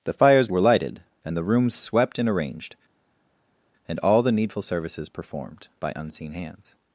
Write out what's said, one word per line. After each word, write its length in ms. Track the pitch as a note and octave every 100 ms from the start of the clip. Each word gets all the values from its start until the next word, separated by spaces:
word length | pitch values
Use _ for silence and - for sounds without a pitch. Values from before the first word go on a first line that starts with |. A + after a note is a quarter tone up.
The 100 | -
fires 360 | - C#3 C3+ A2+
were 120 | F#2
lighted, 420 | G#2 A2+ C2 A1+ _ _
and 140 | D#2 E2
the 60 |
rooms 320 | E2+ A#2+ B2
swept 420 | - - A2 B2+ -
and 100 | A#2
arranged, 480 | F#2+ C#2+ - - - _ _ _ _ _ _ _ _ _ _ -
and 120 | F2
all 240 | F2+ A2
the 100 | B2
needful 300 | A2 G#2+ G#2
services 480 | - F2 E2 - D#2
performed, 580 | - - D2+ C2 E2 - _
by 120 | D#2 -
unseen 360 | D#2 - D#2
hands. 440 | D#2+ E2 - - _ _